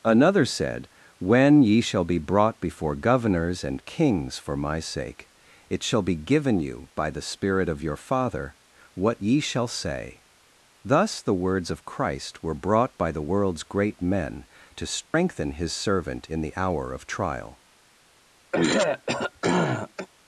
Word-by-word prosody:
Another 115 0 +7
said, - - -3 0.3
"When 130 +9 +8
ye 105 -1 +7
shall 90 -6 +1
be 85 +1 0
brought 100 +8 +2
before 80 -4 -4
governors 90 - +1
and 65 -2 -6
kings 65 -2 0
for 70 - -6
My 75 +3 -3
sake, 80 - -8 0.4
it - - -4
shall - - +2
be 95 - -1
given 130 - +2
you, 70 -5 -8
by - - -2
the - - -9
Spirit 95 -2 -1
of 80 -2 -5
your 75 -3 -4
Father, 130 -2 -3 0.4
what - - 0
ye 105 +9 +3
shall 125 -5 -1
say." - - -6 0.6
Thus - - +3
the - - +1
words 95 -1 -1
of - - -7
Christ 70 +1 -5
were 80 -1 -4
brought 110 - +1
by 90 -3 0
the 80 - -6
world's 95 0 -1
great 100 +2 -2
men 90 -5 -3 0.3
to - - -8
strengthen 160 - -1
His 80 +3 -5
servant 80 - -2
in 80 0 -3
the 80 +2 -7
hour 90 -9 -2
of 65 - -12
trial. - - -6
90 Hz, 150 wpm, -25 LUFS, 80-110 Hz, 0.6 s, When